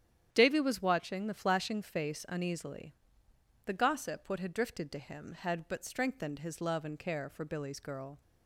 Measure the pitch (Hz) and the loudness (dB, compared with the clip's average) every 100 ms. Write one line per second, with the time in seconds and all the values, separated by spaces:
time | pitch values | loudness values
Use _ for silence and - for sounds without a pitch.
0 | _ _ _ - 254 311 269 196 185 175 | _ _ _ 8 8 8 4 2 4 2
1 | - 190 214 196 196 185 - 214 - 175 | 2 -4 -4 0 2 2 2 -4 -2 -2
2 | 151 151 - 175 175 170 143 - - - | -2 -4 -4 -2 -2 -2 -6 -10 -14 -18
3 | _ _ _ _ _ _ - 190 247 302 | _ _ _ _ _ _ -6 2 4 4
4 | - 156 - 190 185 170 240 - 151 143 | -4 -8 -4 -4 -2 0 -2 -2 -6 -6
5 | - 151 147 175 180 170 160 185 - - | -10 -12 -10 -6 -2 -2 -2 -8 -6 -2
6 | 262 - 151 143 165 156 170 165 156 151 | -2 0 -6 -4 -6 -2 -2 0 -4 -6
7 | - 156 139 - 156 156 139 139 - 135 | -4 -2 -4 -8 -6 -4 -4 -6 -8 -8
8 | 135 139 _ _ | -8 -14 _ _